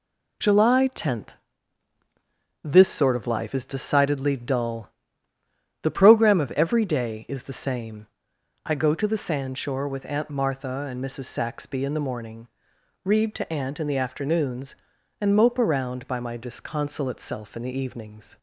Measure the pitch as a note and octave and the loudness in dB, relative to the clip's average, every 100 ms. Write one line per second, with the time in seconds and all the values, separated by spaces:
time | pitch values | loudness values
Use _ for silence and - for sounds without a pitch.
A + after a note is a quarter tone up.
0 | _ _ _ _ G#3 G3+ A3+ B3+ C4 - | _ _ _ _ 2 6 6 6 2 0
1 | D3+ A#2 - - _ _ _ _ _ _ | -2 -2 -6 -20 _ _ _ _ _ _
2 | _ _ _ _ _ _ D3+ D#3+ F#3 - | _ _ _ _ _ _ 6 6 6 2
3 | C3+ A#2+ A#2+ A2+ A2 C3+ - C3+ - C#3+ | 0 0 -2 -4 -2 -4 -4 -10 0 2
4 | C#3+ C#3+ C#3 C3+ A#2+ B2+ A#2 A2+ - _ | 2 0 -2 -4 -2 -2 -2 -6 -12 _
5 | _ _ _ _ _ _ _ _ D#3 - | _ _ _ _ _ _ _ _ -4 6
6 | G3 A3 G#3+ F#3+ C#3 - E3+ A#3 G3+ C#3+ | 8 8 6 4 2 0 2 2 0 0
7 | A#2+ A2 - C3+ - C3 C#3 B2+ A2+ G#2+ | -2 -6 -6 -6 -6 -6 -4 -4 -6 -12
8 | G2+ _ _ _ _ _ - D3+ D3+ D#3 | -16 _ _ _ _ _ -6 0 2 2
9 | G#3 G#3+ - D3 C3+ C3 - C3+ C#3+ C3+ | 0 -2 -2 -2 -2 -6 -4 -4 -2 -6
10 | D3 C#3+ - C#3 C3+ C3+ C3 C3 C#3+ B2 | -4 -4 -2 -2 -2 -2 -6 -6 -6 -4
11 | C3 - C3 - A#2 - - C3 C3+ D3+ | -6 -6 -6 -2 -2 -4 -6 -4 -2 -2
12 | C#3 A#2+ A2+ A2+ A2+ _ _ _ _ _ | -2 -4 -8 -12 -16 _ _ _ _ _
13 | F#3 G#3+ A3 - - D#3 C3 C#3+ D3 C3+ | 0 0 0 -4 -4 -2 -2 -2 -2 0
14 | B2+ - C#3+ E3+ C#3 B2 C3+ - _ _ | -2 -4 0 0 0 -4 -10 -16 _ _
15 | _ _ G3+ G3+ A#3 A#3+ G#3 C#3 B2+ B2+ | _ _ 2 4 4 4 0 0 -2 -6
16 | - B2 A#2+ A#2+ A#2+ - - D3+ C#3+ - | -4 -4 -4 -6 -8 -10 -6 -4 -4 -2
17 | C3 - - A2+ A2 A#2 B2 C3 C3 A#2+ | -4 -4 -8 -8 -8 -8 -6 -4 -4 -6
18 | G#2+ G#2+ - - | -12 -14 -20 -20